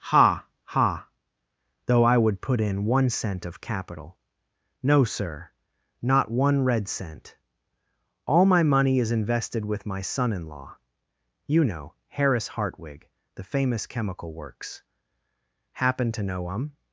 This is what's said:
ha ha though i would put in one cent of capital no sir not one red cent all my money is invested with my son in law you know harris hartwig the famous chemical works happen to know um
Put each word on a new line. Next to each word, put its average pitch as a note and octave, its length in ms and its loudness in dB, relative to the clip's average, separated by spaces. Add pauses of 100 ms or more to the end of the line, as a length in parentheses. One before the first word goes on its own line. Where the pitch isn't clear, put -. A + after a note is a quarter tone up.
ha A#2 400 4 (200)
ha G2+ 420 -2 (760)
though A#2+ 180 4
i A#2+ 140 6
would A2 240 2
put A#2+ 200 0
in G2+ 240 0
one B2+ 240 2
cent G2 360 -4
of F2 160 -10
capital F2 560 -8 (680)
no C#3+ 200 4
sir E2+ 460 -4 (520)
not C3+ 280 2
one C#3 340 2
red A#2 240 0
cent - 500 -12 (880)
all E3 200 4
my F3+ 180 6
money C3+ 360 4
is A2 120 0
invested A2+ 540 -2
with G#2 200 -4
my F#2+ 160 -4
son A#2+ 320 -2
in F2 140 -6
law C#2+ 300 -14 (760)
you D#3+ 140 4
know D#2+ 280 -4 (140)
harris C3+ 400 0
hartwig E2 600 -8 (260)
the F#2+ 80 -10
famous B2+ 420 -2
chemical G2 460 -6
works - 520 -14 (920)
happen B2+ 400 -2
to A2 100 -6
know F#2 240 -4
um A2 280 -6 (200)